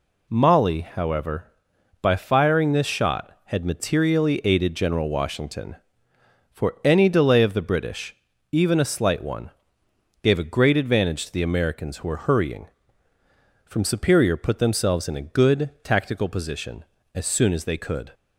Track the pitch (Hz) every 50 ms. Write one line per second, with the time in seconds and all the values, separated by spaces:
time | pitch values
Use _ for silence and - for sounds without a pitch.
0 | _ _ _ _ _ _ 113 113 131 156 175 156 113 90 80 80 85 - - 95
1 | 87 80 80 76 73 80 76 78 - _ _ _ _ _ _ _ _ _ _ _
2 | - 98 92 92 - - 131 131 147 151 156 160 156 151 143 147 139 - - -
3 | 117 85 65 52 - - _ _ _ _ - 95 87 87 82 - - - 147 156
4 | 160 160 160 160 156 151 143 - - 104 95 87 90 87 82 - 98 85 85 85
5 | 78 76 73 69 69 69 - - 78 73 - - 52 50 - - _ _ _ _
6 | _ _ _ _ _ _ _ _ _ _ _ - 113 98 - _ - 143 160 190
7 | 196 190 175 170 147 135 123 120 117 104 98 104 82 90 95 80 - 57 - -
8 | - - _ _ _ _ _ _ _ _ - 156 175 170 170 160 143 - - -
9 | 113 98 85 - - 73 62 55 62 - _ _ _ _ _ _ _ _ _ _
10 | _ _ _ _ - 110 101 82 82 78 - 123 127 139 147 151 139 120 123 110
11 | 98 87 80 73 - - - 90 85 85 87 87 85 80 76 - 82 73 71 -
12 | - 85 78 73 - - 139 117 87 69 58 50 50 - _ _ _ _ _ _
13 | _ _ _ _ _ _ _ _ _ _ _ _ _ _ - 113 101 - - 104
14 | - 180 180 175 123 90 82 - - - 110 - 120 117 107 - - 98 90 85
15 | - - 76 69 73 76 _ 127 127 131 139 139 147 143 _ _ _ - 113 101
16 | - - 113 - 104 90 - 95 80 82 73 - - 62 58 57 - _ _ _
17 | _ _ _ 95 - - - - 127 101 87 80 - - 82 80 - - 85 65
18 | 64 - - _ _ _ _